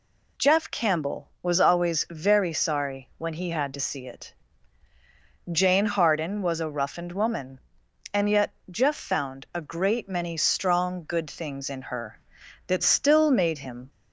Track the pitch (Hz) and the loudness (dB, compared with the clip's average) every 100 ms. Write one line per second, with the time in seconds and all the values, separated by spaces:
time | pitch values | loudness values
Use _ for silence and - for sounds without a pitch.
0 | _ _ _ _ 277 320 - - 226 175 | _ _ _ _ 4 4 2 -2 0 0
1 | 139 - - _ 180 175 165 180 175 160 | 0 -6 -10 _ 0 4 6 6 2 0
2 | - 165 180 208 180 156 - 147 143 135 | -4 -2 4 4 2 -2 -2 -2 -2 -6
3 | - _ 165 156 180 165 143 139 - 139 | -14 _ -6 -4 -4 -2 -4 -4 -8 -8
4 | 127 - - _ _ _ _ _ _ _ | -10 -14 -18 _ _ _ _ _ _ _
5 | _ _ _ _ - 165 185 190 208 208 | _ _ _ _ -6 0 4 4 2 4
6 | 170 151 165 208 180 160 160 147 135 - | 4 4 0 -2 -2 0 -2 -2 -2 -4
7 | 175 180 226 180 131 131 _ _ _ _ | -6 -2 -2 -2 -6 -14 _ _ _ _
8 | - 202 208 208 208 _ - 175 269 294 | -4 0 2 2 2 _ -14 0 0 0
9 | - 170 139 135 - 175 151 165 190 233 | -4 -2 -2 -8 -8 -10 -8 -2 0 0
10 | 214 185 170 160 - - 190 175 180 180 | -2 -4 -4 -2 -2 0 2 2 0 -4
11 | 156 170 156 - 156 139 131 135 127 123 | -4 -4 -4 -8 -8 -6 -8 -8 -6 -8
12 | 113 - _ - - - - 180 - - | -8 -14 _ -20 -20 -20 -4 0 0 2
13 | 285 311 311 240 170 147 135 120 127 _ | 4 6 6 4 2 -2 -8 -10 -14 _
14 | _ | _